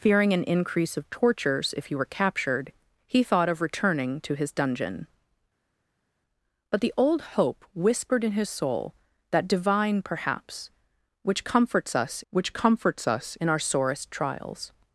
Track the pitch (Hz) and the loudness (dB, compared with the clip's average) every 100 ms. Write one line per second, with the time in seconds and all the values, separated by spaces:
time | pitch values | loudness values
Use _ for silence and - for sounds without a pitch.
0 | 214 202 208 180 - 175 175 175 165 - | 6 4 4 2 2 0 2 0 -2 -4
1 | - - 160 160 143 139 - - - 139 | -8 0 2 2 0 0 -2 -6 -6 -4
2 | 131 - 196 - - 127 135 _ _ _ | -4 0 0 0 -2 -2 -4 _ _ _
3 | _ 254 240 185 170 165 165 - 202 156 | _ 2 4 4 2 0 -2 0 0 0
4 | 127 139 - 143 147 - 139 127 92 95 | -2 -6 -6 -4 -2 0 0 0 -4 -6
5 | - _ _ _ _ _ _ _ _ _ | -12 _ _ _ _ _ _ _ _ _
6 | _ _ _ _ _ _ _ 208 233 - | _ _ _ _ _ _ _ -2 0 2
7 | 269 330 - - 143 - _ 170 190 240 | 2 2 -2 0 0 -2 _ 0 0 0
8 | - 254 220 208 208 - 143 110 50 _ | 0 0 0 -2 -4 -4 -2 -2 -6 _
9 | _ _ _ 170 185 185 185 202 214 202 | _ _ _ -2 2 0 2 2 2 -2
10 | - 165 - 127 - - - _ _ _ | -2 -4 -4 -4 -8 -16 -16 _ _ _
11 | _ _ - 196 - 240 240 190 - 131 | _ _ -4 -4 2 2 4 0 0 -2
12 | 117 - - 180 - - 226 226 185 - | -2 -6 -4 -2 -2 0 2 4 0 0
13 | - 117 - - 160 156 - 143 131 143 | -2 -2 -4 -4 0 0 0 0 0 -4
14 | - - 139 - - - - _ _ | -8 -6 -6 -6 -12 -14 -16 _ _